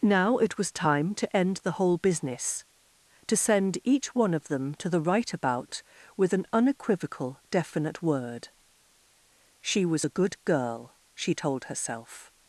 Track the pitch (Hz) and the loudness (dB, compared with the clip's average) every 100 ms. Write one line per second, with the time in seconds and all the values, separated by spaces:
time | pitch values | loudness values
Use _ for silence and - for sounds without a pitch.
0 | 208 196 190 254 220 - 185 - 165 143 | 4 4 4 4 2 0 -4 0 2 2
1 | 165 208 208 202 185 190 185 - 185 175 | 2 -2 -2 0 0 0 -4 0 2 4
2 | 190 170 135 120 - - - _ _ _ | 2 0 -4 -6 -6 -6 -12 _ _ _
3 | _ _ - 214 - 208 190 175 - 269 | _ _ -2 0 4 2 2 0 0 0
4 | - 247 214 160 - 143 135 151 180 170 | 0 0 0 0 -2 -4 -4 -6 -2 0
5 | 156 202 233 - 135 123 - - _ - | 2 0 -2 -4 -2 -2 -4 -14 _ -20
6 | - - 185 190 - 226 247 285 - 190 | -16 0 2 2 0 2 2 2 -2 -2
7 | 147 - 127 135 _ 185 156 165 151 160 | -2 -6 -8 -8 _ -2 -2 -4 -4 -2
8 | 165 139 120 120 - _ _ _ _ _ | -2 0 -4 -12 -16 _ _ _ _ _
9 | _ _ _ _ _ _ - 220 175 160 | _ _ _ _ _ _ -2 0 2 0
10 | 147 - 180 - - 151 123 117 120 _ | 0 0 -2 0 0 0 0 -4 -12 _
11 | _ - - - 156 131 - 127 - 117 | _ -6 -4 -2 -2 -4 -6 -10 -8 -10
12 | 117 - - _ | -12 -20 -20 _